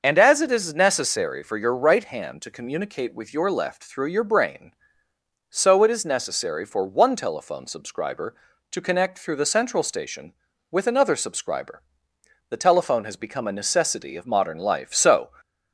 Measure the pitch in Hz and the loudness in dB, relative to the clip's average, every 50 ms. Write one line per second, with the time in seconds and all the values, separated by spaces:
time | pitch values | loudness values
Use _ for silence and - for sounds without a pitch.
0 | - 139 151 170 208 262 302 285 330 254 254 226 190 165 147 160 185 196 - - | 2 4 6 8 8 8 6 4 2 0 0 -2 -2 -4 2 4 4 4 4 2
1 | 135 - - 107 90 71 65 67 73 - 113 107 104 120 127 127 131 151 180 240 | -2 -2 -2 -2 -2 -2 -4 -8 -8 -8 -6 -2 0 0 0 4 4 4 4 4
2 | 208 - 135 117 92 65 65 78 - 120 - - 120 123 143 165 202 202 - - | 0 -6 -12 -10 -10 -10 -12 -14 -18 -16 -14 -12 -10 -6 -6 -6 -6 -8 -6 -8
3 | 127 113 - 110 110 - - 147 175 202 180 110 78 65 - _ - - - 135 | -8 -8 -8 -12 -14 -8 -4 -4 -2 -2 -2 -2 -4 -4 -8 _ -20 -14 -8 -6
4 | 135 151 175 214 233 202 220 190 117 76 69 - - - _ _ _ _ _ _ | -6 -2 -2 -4 -2 2 2 2 2 0 -4 -14 -20 -20 _ _ _ _ _ _
5 | _ _ _ _ _ _ _ _ _ _ - - - 196 190 196 214 220 240 220 | _ _ _ _ _ _ _ _ _ _ -6 2 4 6 6 6 6 4 2 -2
6 | - 160 135 123 - - - - - 82 76 78 98 - - 104 95 95 98 139 | -2 -2 -2 -2 -2 -6 -8 -6 -6 -4 -6 -6 -8 -4 -4 -4 -4 -2 4 4
7 | 214 262 254 - - 95 78 73 - - 76 65 65 - - - - - - - | 4 4 4 -4 -6 -6 -6 -8 -8 -10 -12 -12 -10 -14 -14 -14 -14 -12 -8 -6
8 | 80 71 65 - 78 113 _ _ _ _ _ _ _ _ - 180 - - 180 180 | -6 -6 -6 -8 -10 -10 _ _ _ _ _ _ _ _ -12 -8 -4 -2 0 0
9 | 185 185 185 - - - 156 135 147 - - 220 247 240 - 180 - - - 90 | 0 -2 -4 -12 -10 -8 -6 -4 -4 0 0 -2 -2 0 -2 -4 -4 -2 -6 -8
10 | 71 - - - 71 80 _ _ _ _ _ _ _ _ - 185 190 240 240 269 | -8 -8 -12 -14 -16 -20 _ _ _ _ _ _ _ _ -4 -2 -2 0 2 2
11 | 269 - 151 - - - - - - - 76 - - - - - _ _ _ _ | 2 2 2 -2 -2 -8 -8 -8 -6 -4 -6 -6 -6 -10 -16 -20 _ _ _ _
12 | _ _ _ _ _ _ _ _ _ _ 120 - - 185 175 180 170 - 135 117 | _ _ _ _ _ _ _ _ _ _ -10 2 4 4 4 4 4 2 -2 -2
13 | 104 110 98 - 113 104 - 139 120 104 98 101 98 - - 180 160 - - - | -2 -6 -10 -10 -12 -8 -8 -6 -6 -4 -6 -4 -4 0 2 2 2 0 -4 -6
14 | - 69 71 85 - 120 110 98 95 85 80 80 92 104 87 69 65 _ - - | -8 -12 -14 -12 -6 0 0 2 2 0 -4 -4 -2 -2 -2 -2 -4 _ -2 4
15 | - 170 120 73 62 - _ _ _ _ _ _ _ _ | 6 6 6 4 2 -6 _ _ _ _ _ _ _ _